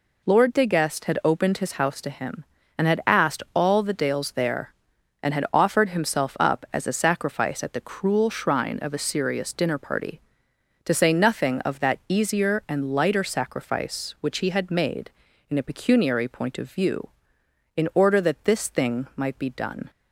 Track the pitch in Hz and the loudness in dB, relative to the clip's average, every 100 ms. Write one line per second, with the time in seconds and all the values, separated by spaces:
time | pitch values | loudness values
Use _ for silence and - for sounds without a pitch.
0 | _ _ - 208 247 277 247 170 156 - | _ _ 2 4 4 4 2 2 2 -2
1 | - 156 156 160 190 190 185 - 139 - | -4 0 2 2 0 0 -4 -2 -4 -2
2 | 143 143 127 - - _ _ - 160 165 | -10 -8 -8 -8 -16 _ _ -2 2 2
3 | - 202 156 - - 175 180 208 202 196 | 4 4 4 0 -4 2 4 4 0 -2
4 | 143 143 143 - 123 120 - _ _ _ | -2 -2 -4 -2 -2 -2 -10 _ _ _
5 | _ _ 147 143 139 147 190 220 208 175 | _ _ -4 -2 2 4 4 2 2 0
6 | 151 147 135 - 160 127 - 147 - - | -2 -2 -2 0 0 0 -4 -6 -4 0
7 | 165 170 147 - 117 - 147 123 - - | 0 0 -4 -2 -4 -2 -8 -8 -10 -4
8 | 190 208 220 - - 135 - - 143 143 | 0 2 0 -2 -2 0 -2 -6 -6 -6
9 | - 151 131 123 - - 170 147 - - | -4 -2 -2 -4 -8 -2 -2 -2 -4 -6
10 | - - _ _ _ _ _ _ - 160 | -6 -12 _ _ _ _ _ _ -2 2
11 | 165 165 214 220 139 131 - 139 135 123 | 4 6 4 4 -2 0 -4 -2 -2 -2
12 | _ 196 214 208 196 208 - 147 135 139 | _ -2 0 0 0 -2 -4 -4 -2 0
13 | 170 208 - - 131 - - - - - | 0 0 -2 -4 -4 -8 -6 -6 -4 -8
14 | - - 151 - 185 190 185 170 147 - | -12 -6 -6 -2 -2 -2 -2 -2 -2 -4
15 | - _ _ _ _ 143 131 - - 247 | -12 _ _ _ _ -4 -4 -4 2 4
16 | 151 120 120 - 123 - 127 - 185 - | 4 0 -2 -6 -8 -6 -8 -2 -2 -2
17 | - _ _ _ _ _ _ - 160 175 | -8 _ _ _ _ _ _ -4 0 4
18 | 196 202 170 147 - 220 - - 123 120 | 4 4 2 0 0 0 0 -2 0 -2
19 | 131 - 135 - 131 - 110 - 131 _ | -6 -6 -6 -4 -8 -6 -8 -8 -14 _
20 | _ | _